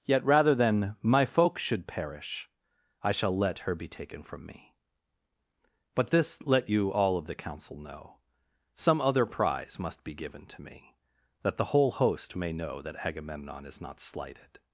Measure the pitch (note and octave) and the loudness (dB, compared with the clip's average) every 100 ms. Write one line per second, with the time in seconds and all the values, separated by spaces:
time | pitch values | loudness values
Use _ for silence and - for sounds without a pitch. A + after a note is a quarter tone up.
0 | - C3+ B2 D3+ D3+ B2+ A#2 G#2+ G2+ G#2+ | 2 2 6 6 6 6 6 4 0 0
1 | A2 C3+ C3 - E3+ F3 - G#2 - - | 4 4 4 4 2 2 -4 -4 -4 -6
2 | D2+ D2 - - - _ _ _ _ _ | -6 -8 -10 -12 -12 _ _ _ _ _
3 | G#2 G2+ G2+ F#2 G2 - - E2 E2 - | -2 0 2 2 0 0 -4 -4 -6 -10
4 | C#2+ D2+ - C#2+ - - _ _ _ _ | -12 -12 -12 -14 -14 -18 _ _ _ _
5 | _ _ _ _ _ _ _ _ _ - | _ _ _ _ _ _ _ _ _ -2
6 | B2 E3 D#3 - D3+ C3 - G#2+ G2 G#2 | 4 2 2 -4 2 2 4 2 2 2
7 | G2 F2+ D#2 D#2+ - D#2 - D2 D2 D2 | 2 2 -2 -8 -8 -10 -12 -12 -12 -14
8 | - _ _ _ _ _ _ - - D#3+ | -16 _ _ _ _ _ _ 0 2 4
9 | C3+ C3 A2+ - F#2 C2+ - - E2+ - | 2 2 0 2 0 0 -8 -8 -8 -8
10 | E2 D2 D2+ D2+ D2 - C#2+ - - _ | -12 -10 -10 -12 -18 -16 -16 -16 -20 _
11 | _ _ _ _ G2+ - G#2 D3 C#3 - | _ _ _ _ -4 -2 2 4 2 2
12 | B2 E2 - F2+ F2 E2 D#2+ C#2 D2 D#2 | 0 0 -6 -6 -4 -4 -6 -6 -8 -6
13 | F#2+ D#2+ D2+ D2 C#2+ C#2+ C#2+ - C#2 - | -6 -6 -8 -10 -10 -12 -12 -12 -12 -12
14 | - - C#2 C2 _ - _ | -12 -10 -10 -14 _ -20 _